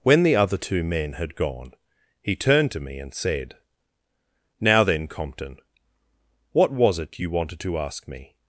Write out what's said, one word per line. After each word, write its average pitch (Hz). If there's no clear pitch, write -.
When 151
the 160
other 101
two 90
men 80
had 78
gone, 64
he 98
turned 143
to -
me 67
and 69
said," 71
Now 110
then, 80
Compton, 71
what 175
was 117
it 78
you 87
wanted 82
to 85
ask 73
me 67